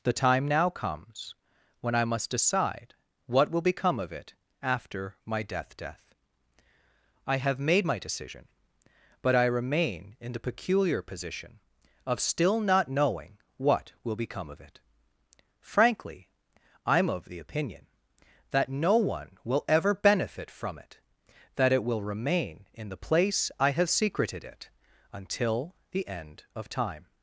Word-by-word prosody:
The 125 - +2
time 130 +2 +4
now 160 +5 +4
comes 105 - -8 0.5
when 120 0 -2
I 120 0 +4
must 115 -1 -2
decide - - +1 0.3
what 135 +4 +4
will 170 0 +1
become 180 0 +1
of - - -6
it - - -12 0.3
after 100 -7 -3
my 110 -1 -2
death - - -8
death. - - -13 1.1
I 135 - +2
have 135 0 0
made 170 +7 +4
my 135 -9 0
decision, - - -7 0.8
but 130 0 +4
I 125 0 +6
remain 120 - -1
in 120 +1 -9
the 120 +1 -9
peculiar 185 +8 +1
position 90 -3 -9 0.5
of - - -1
still 195 +7 +3
not 190 -2 +4
knowing 130 - -1 0.2
what 140 +1 +2
will 110 -2 -2
become 100 -7 -6
of 75 - -15
it. - - -21 0.8
Frankly, 215 - +2 0.6
I'm - - +4
of 90 - -5
the 90 -1 -11
opinion 135 - -6 0.7
that 135 -1 +3
no 165 +11 +3
one 195 - -1
will 130 +5 0
ever 180 +6 +4
benefit 205 0 +3
from - - -8
it - - -21 0.6
that 130 -1 +5
it 130 - +4
will 115 -3 -2
remain 110 - -2
in 110 -3 -11
the 95 - -9
place 180 +5 +2
I 140 +1 +4
have 175 +3 +1
secreted 210 -2 +1
it - - -15 0.4
until 115 - -3 0.2
the 190 0 -3
end 80 -5 -11
of - - -9
time. - - -4
130 Hz, 150 wpm, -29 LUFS, 110-170 Hz, 1.1 s, I